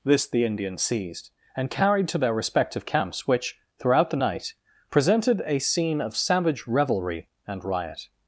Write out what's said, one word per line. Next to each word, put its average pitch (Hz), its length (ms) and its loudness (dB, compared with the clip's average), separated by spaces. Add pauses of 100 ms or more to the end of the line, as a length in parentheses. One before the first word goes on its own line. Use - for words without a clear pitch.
This 139 240 2
the 120 180 0
Indians 98 360 -4
seized, 98 500 -4 (240)
and 131 140 -4
carried 196 400 2
to - 80 -4
their 127 160 0
respective - 520 -2
camps, 98 420 -2
which, - 300 0 (220)
throughout 127 300 2
the 156 80 -2
night, 123 400 -2 (360)
presented 196 540 4
a 147 140 0
scene 160 420 0
of 113 160 -4
savage 170 500 0
revelry 104 600 0 (200)
and 95 180 -6
riot. 90 440 -4 (180)